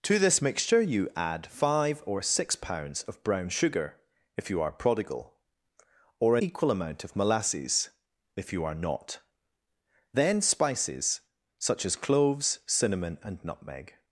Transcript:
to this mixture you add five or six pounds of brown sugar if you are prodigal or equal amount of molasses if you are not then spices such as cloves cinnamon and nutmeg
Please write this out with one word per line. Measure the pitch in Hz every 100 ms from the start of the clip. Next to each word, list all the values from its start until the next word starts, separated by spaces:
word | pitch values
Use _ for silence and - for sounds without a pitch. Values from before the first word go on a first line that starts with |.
to | - 208
this | 190 -
mixture | 143 - - 233
you | 208 107 92
add | 82 82 82
five | - - 143 151 147 147 -
or | 98
six | - - -
pounds | - - 85 73 71
of | - -
brown | - 95 90
sugar | - 165 90 73 - _ _ _
if | - -
you | 90
are | 78
prodigal | - 123 110 101 64 - _ _ _ _ _ _ _ _ _
or | 113 117
equal | 175 - 151
amount | 98 80 76 -
of | 101
molasses | 101 110 104 78 64 - - _ _ _ _ -
if | -
you | 92 80
are |
not | 78 85 71 - - _ _ _ _ _ _ _ _ _
then | 131 160 208
spices | 196 - 147 127 - - - - _ _ _ _
such | - - 95
as | -
cloves | - 139 143 143 139 - -
cinnamon | - 113 95 85 82
and | 104 87
nutmeg | 87 - - 67 78 _ _